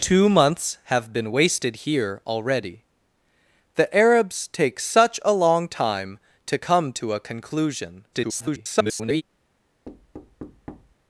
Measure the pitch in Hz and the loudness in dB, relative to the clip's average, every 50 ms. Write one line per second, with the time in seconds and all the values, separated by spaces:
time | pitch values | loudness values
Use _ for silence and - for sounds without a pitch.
0 | - - 185 185 196 208 202 175 139 143 170 - - - - _ _ - 127 123 | 2 4 4 6 6 6 6 6 6 4 2 -2 -6 -8 -8 _ _ -2 -2 -2
1 | 110 113 107 117 110 107 107 135 160 180 - - - 123 110 - - 147 151 139 | -2 -2 -6 -6 -4 -2 2 2 2 2 2 -2 -4 -4 -6 -6 -6 -2 -2 -2
2 | 110 98 98 107 _ - 113 113 107 127 135 123 98 92 87 113 _ _ _ _ | -2 -2 -6 -8 _ -6 -6 -4 -2 -2 -4 -4 -4 -8 -14 -14 _ _ _ _
3 | _ _ _ _ _ _ _ _ _ _ _ _ _ _ _ 160 156 - - 202 | _ _ _ _ _ _ _ _ _ _ _ _ _ _ _ 0 0 2 4 4
4 | 220 233 240 233 220 185 - - - - - - 156 127 - - - - - 226 | 4 6 4 4 2 0 -6 -10 -12 -10 -2 0 0 0 0 -6 -10 0 4 4
5 | 233 233 - - - 208 208 190 175 165 165 170 175 170 - - 135 113 104 98 | 4 4 0 -2 0 0 2 4 4 4 4 2 0 -4 -4 -4 -2 -2 -2 -4
6 | 95 95 98 _ _ _ _ _ _ - - 131 - - 175 180 160 135 120 - | -8 -10 -14 _ _ _ _ _ _ -4 -4 -4 2 2 2 2 2 0 -6 -6
7 | - 110 104 104 - - 120 113 - - - 156 156 151 131 - 104 85 87 92 | -4 -4 -4 -6 -6 -8 -10 -10 -10 -6 -4 -2 -2 -2 -2 -6 -10 -12 -14 -20
8 | _ _ _ - 117 110 107 - - 156 147 - 110 - - - 104 104 - - | _ _ _ -4 -4 -2 -4 -4 -4 -6 -6 -6 -8 -2 0 0 0 0 -4 -4
9 | 110 113 139 160 - _ _ _ _ _ _ _ _ _ _ _ _ - - _ | -4 -2 -2 -4 -4 _ _ _ _ _ _ _ _ _ _ _ _ -20 -20 _
10 | _ _ _ - - _ _ _ - - _ _ _ - - - _ _ _ _ | _ _ _ -20 -20 _ _ _ -18 -18 _ _ _ -18 -18 -18 _ _ _ _
11 | _ | _